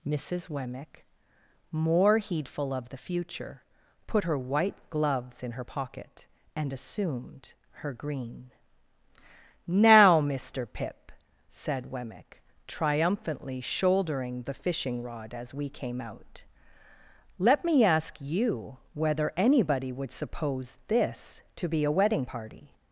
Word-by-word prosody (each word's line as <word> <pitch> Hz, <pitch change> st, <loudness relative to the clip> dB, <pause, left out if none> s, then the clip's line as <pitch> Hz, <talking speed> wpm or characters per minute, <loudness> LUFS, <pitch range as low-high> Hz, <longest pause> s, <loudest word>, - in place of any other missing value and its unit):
Missus 150 Hz, +5 st, -3 dB
Wemmick, 135 Hz, -2 st, -8 dB, 0.7 s
more 170 Hz, +7 st, +5 dB
heedful 155 Hz, -9 st, -4 dB
of 125 Hz, -2 st, -5 dB
the 135 Hz, -, -11 dB
future, 175 Hz, +4 st, -6 dB, 0.5 s
put 215 Hz, -3 st, +1 dB
her 165 Hz, -4 st, 0 dB
white 145 Hz, +9 st, -1 dB
gloves 135 Hz, -6 st, -1 dB
in 125 Hz, -, -5 dB
her 125 Hz, +1 st, -7 dB
pocket 130 Hz, +1 st, -9 dB, 0.3 s
and 150 Hz, -3 st, -3 dB
assumed 135 Hz, -, -6 dB, 0.3 s
her 145 Hz, -2 st, -4 dB
green. 125 Hz, -2 st, -8 dB, 1.2 s
"Now, 200 Hz, -2 st, +10 dB
Mister 135 Hz, -3 st, -3 dB
Pip," 105 Hz, -, -9 dB, 0.4 s
said 135 Hz, -4 st, -5 dB
Wemmick, 125 Hz, -3 st, -10 dB, 0.3 s
triumphantly 155 Hz, -3 st, -1 dB
shouldering 140 Hz, -6 st, 0 dB
the 140 Hz, -, -5 dB
fishing 130 Hz, -7 st, -2 dB
rod 115 Hz, -2 st, -10 dB
as 120 Hz, +1 st, -9 dB
we 145 Hz, 0 st, -4 dB
came 125 Hz, -2 st, -7 dB
out, 115 Hz, -3 st, -12 dB, 0.9 s
"let 255 Hz, -, +5 dB
me 305 Hz, -8 st, +6 dB
ask 160 Hz, -5 st, +2 dB
you 160 Hz, -, -2 dB, 0.2 s
whether 155 Hz, 0 st, 0 dB
anybody 175 Hz, -, +3 dB
would 135 Hz, 0 st, -7 dB
suppose 130 Hz, -4 st, -5 dB
this 230 Hz, +2 st, -1 dB, 0.2 s
to 175 Hz, -, -2 dB
be 160 Hz, -2 st, 0 dB
a 150 Hz, -, +2 dB
wedding 195 Hz, -, +3 dB
party!" 120 Hz, -3 st, -11 dB
145 Hz, 120 wpm, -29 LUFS, 130-175 Hz, 1.2 s, Now